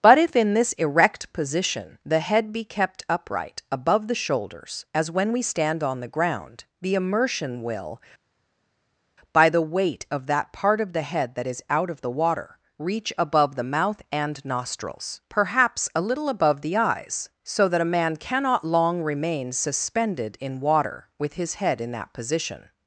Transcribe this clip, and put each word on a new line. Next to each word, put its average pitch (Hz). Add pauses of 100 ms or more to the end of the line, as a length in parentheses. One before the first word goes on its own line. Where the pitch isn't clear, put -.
"But 240
if 330
in 214
this 226
erect 165
position 139
the 160
head 214
be 220
kept -
upright 95 (100)
above 165
the 233
shoulders, - (120)
as 160
when 190
we 247
stand 156
on 131
the 123
ground, 120 (180)
the 190
immersion 185
will, 101 (1300)
by 160
the 165
weight 160
of 135
that 143
part 208
of 196
the 160
head 139
that 123
is 123
out 170
of 156
the 123
water, 160 (220)
reach 202
above 143
the 123
mouth 170 (120)
and 147
nostrils, 123
perhaps 214
a 165
little 262
above 151
the 160
eyes, - (140)
so -
that 170
a 170
man 165
cannot 262
long 165
remain 147
suspended 143
in 131
water 147 (100)
with 147
his 170
head 147
in 117
that 117
position. 117 (180)